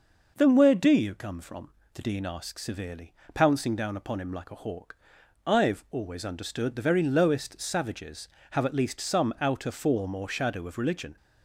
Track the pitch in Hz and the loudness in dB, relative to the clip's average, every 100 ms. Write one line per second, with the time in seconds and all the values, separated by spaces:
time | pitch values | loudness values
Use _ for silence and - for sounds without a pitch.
0 | _ _ _ - 285 254 285 214 285 277 | _ _ _ 4 6 10 8 8 6 6
1 | 104 90 107 87 - 90 90 _ _ - | 4 -4 -8 -8 -10 -14 -14 _ _ -6
2 | 117 101 95 85 - - - 101 90 85 | -4 -2 -4 -6 -10 -10 -8 -8 -8 -10
3 | 85 _ - - 156 139 123 107 107 98 | -16 _ -14 4 4 4 0 -2 -4 -6
4 | - 104 90 90 87 104 113 90 - - | -6 -6 -6 -8 -10 -12 -10 -10 -14 -20
5 | _ _ _ _ 165 226 160 98 _ 135 | _ _ _ _ 0 2 2 -2 _ -8
6 | 98 87 101 87 101 - 123 120 127 175 | -6 -8 -8 -8 -8 -4 -4 -2 0 2
7 | 156 139 175 139 - - - 180 120 101 | 2 4 4 2 -4 -10 -6 -4 -4 -8
8 | 80 78 - _ - - 131 147 123 - | -12 -16 -18 _ -4 -2 0 0 -2 -4
9 | - 190 123 - 139 131 127 - 156 117 | -2 0 0 0 -2 -2 -6 -2 0 0
10 | 95 95 98 - 123 92 87 101 127 175 | -2 -6 -6 -4 -4 -4 -8 -4 -4 -4
11 | 76 - _ _ | -10 -16 _ _